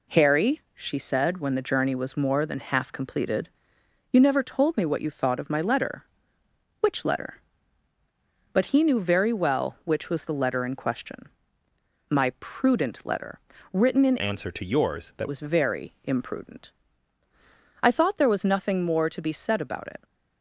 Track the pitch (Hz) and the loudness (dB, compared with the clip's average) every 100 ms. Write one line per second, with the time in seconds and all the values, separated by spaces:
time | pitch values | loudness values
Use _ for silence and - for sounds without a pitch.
0 | _ 170 147 147 226 302 _ _ - 139 | _ 4 6 4 2 -2 _ _ -8 -6
1 | - 131 147 185 143 131 127 135 131 131 | -2 0 0 -2 -2 -2 0 0 0 -2
2 | 127 - 135 139 151 139 - 131 131 - | -4 -2 0 0 -2 -6 -2 -2 -2 -8
3 | 131 147 113 110 170 _ _ _ _ _ | -6 -4 -2 -4 -4 _ _ _ _ _
4 | _ 254 277 277 247 - 294 320 160 143 | _ 6 6 4 -2 0 2 2 0 0
5 | 151 - 131 127 147 151 180 262 - - | -4 -2 -2 -2 -2 -2 0 0 -2 -8
6 | _ _ _ _ _ _ _ _ 427 - | _ _ _ _ _ _ _ _ 0 0
7 | - - - - _ _ _ _ _ _ | -2 -2 -4 -14 _ _ _ _ _ _
8 | _ _ _ _ _ 185 - 285 320 247 | _ _ _ _ _ -2 2 2 4 2
9 | 175 175 214 220 160 131 131 - - 156 | 2 2 2 0 0 0 -2 -6 -2 -2
10 | - 165 - 147 131 127 123 131 - 120 | 0 -4 -4 -2 0 0 -4 -4 -4 -4
11 | - - - _ _ _ _ _ _ _ | -10 -16 -18 _ _ _ _ _ _ _
12 | _ 143 127 - - - 262 247 131 - | _ 0 0 -4 -18 -2 0 2 -2 -6
13 | - - - - _ - - 185 254 269 | -6 -6 -6 -16 _ -20 -6 0 2 4
14 | 269 254 202 202 185 - 90 139 107 73 | 2 2 -2 -2 -6 -6 -2 0 0 -2
15 | - - 104 139 147 165 131 82 65 _ | -10 -8 -8 -6 -2 0 0 -2 -8 _
16 | - 131 - - - - - _ _ _ | -4 -4 -4 -10 -10 -18 -20 _ _ _
17 | _ _ _ _ _ _ _ _ 247 240 | _ _ _ _ _ _ _ _ 2 4
18 | 349 - 269 202 190 190 - 190 175 160 | 0 4 2 2 0 0 0 -2 0 0
19 | 156 - 160 156 - 220 143 - - - | 0 -2 -6 -6 -2 -2 -2 -8 -10 -16
20 | _ _ _ _ | _ _ _ _